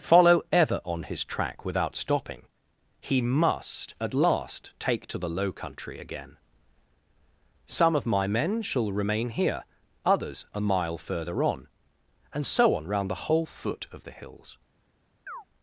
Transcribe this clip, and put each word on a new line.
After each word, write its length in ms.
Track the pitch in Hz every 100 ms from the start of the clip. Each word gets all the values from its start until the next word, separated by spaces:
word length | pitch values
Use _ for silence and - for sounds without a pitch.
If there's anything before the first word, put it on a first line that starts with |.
Follow 400 | - 175 175 175 -
ever 300 | 180 156 98
on 200 | - 82
his 200 | 80 90
track 400 | - - 76 -
without 320 | 92 90 82
stopping; 460 | - - 143 - 62 - _ _ _ _ _
he 220 | - 135
must 720 | 120 135 165 71 - - - -
at 140 | 113
last 580 | 131 170 101 65 - - _
take 260 | - 120
to 140 | - 90
the 100 | 85
low 220 | 85 98
country 480 | - 78 69 - 69
again. 380 | - 76 69 73 _ _ _ _ _ _ _ _ _ _ _ _ -
Some 280 | - 165
of 120 | 156 120
my 180 | 98
men 380 | 98 107 160 226
shall 280 | 214 135 107
remain 380 | 98 101 107 117
here, 320 | 113 175 71 - _ _ _
others 440 | 175 190 82 69 -
a 60 | 104
mile 360 | 104 95 85 82
further 460 | - 90 80 95
on, 240 | 147 71 - _ _ _ _ _ _
and 140 | 151 143
so 260 | - 233
on 140 | 90 80
round 240 | 101 95
the 180 | 92 -
whole 160 | 160
foot 400 | 160 - 110 - -
of 120 | 78
the 80 | -
hills. 460 | - 65 67 - - _ _ _ _ _ _ - 1077 - _